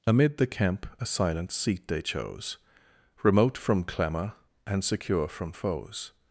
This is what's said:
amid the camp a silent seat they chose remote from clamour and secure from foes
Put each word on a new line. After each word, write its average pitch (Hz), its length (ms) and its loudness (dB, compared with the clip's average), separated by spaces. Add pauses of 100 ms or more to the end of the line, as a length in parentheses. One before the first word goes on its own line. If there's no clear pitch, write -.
amid 143 300 6
the 131 100 4
camp 95 400 0 (120)
a 123 60 -4
silent 85 460 0
seat - 360 -2
they 78 140 -2
chose 50 580 -8 (640)
remote 107 360 4
from 95 260 0
clamour 85 500 -2 (320)
and 98 180 -2
secure 90 440 -2
from 82 240 -8
foes - 640 -8 (200)